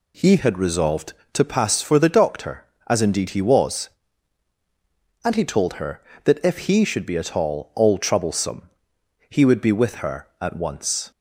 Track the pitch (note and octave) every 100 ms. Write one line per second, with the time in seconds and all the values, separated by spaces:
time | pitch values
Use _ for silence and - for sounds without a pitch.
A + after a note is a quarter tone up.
0 | _ - F3+ G3 B2+ F#2 F#2 E2 D#2 D#2
1 | - - _ - C#3+ - G#2+ - - D3+
2 | E3 A3 G3 - - C#2 _ _ - A#2
3 | G#2+ G2 F#2 G2 G2 B2+ C#2 - - _
4 | _ _ _ _ _ _ _ _ _ _
5 | _ _ A#3 A3 F3 A2 F2+ - D2+ D2
6 | _ - - C#3+ F3+ - - G#3 G3+ -
7 | F2 E2+ D#2+ F#2+ D#2 D2 - - A2 F#2+
8 | - G2+ E2+ - - A1+ _ _ _ _
9 | _ _ _ - C3+ A#2 A2+ G2+ A#2+ -
10 | D#2+ C#2 - _ F2+ - E2 C#2+ - -
11 | - _